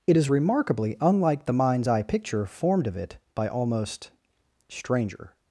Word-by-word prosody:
It 175 -2 +7
is 150 -4 +3
remarkably 140 - +1
unlike 160 -4 +3
the 125 - 0
mind's 125 -1 +2
eye 115 -3 +2
picture 110 - -3
formed 170 - 0
of - - -4
it - - -9 0.2
by 110 -1 -2
almost 115 -3 -4 0.6
stranger. 120 -6 -4
125 Hz, 155 wpm, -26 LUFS, 110-165 Hz, 0.6 s, It